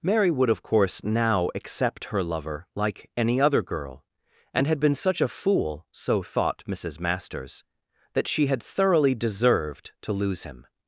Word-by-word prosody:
Mary 200 0 +3
would 130 -5 +2
of 110 - +1
course 100 -4 +2
now 110 -4 +2
accept - - -1
her 100 -2 -1
lover 80 -1 -5
like 105 -1 -4
any 120 +2 +1
other 145 +1 +5
girl, 70 -5 -8 0.5
and 135 - +2
had 160 0 +1
been 145 0 +4
such 185 +5 +1
a - - +4
fool, 80 - -1
so - - 0
thought - - -2
Missus 80 -3 -3
Masters, 85 -6 -2 0.5
that - - 0
she 150 -2 +4
had 135 -4 -1
thoroughly 165 -9 +3
deserved 110 - +1
to - - -5
lose 100 -2 -2
him. 65 -3 -13
110 Hz, 165 wpm, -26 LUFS, 85-140 Hz, 0.5 s, other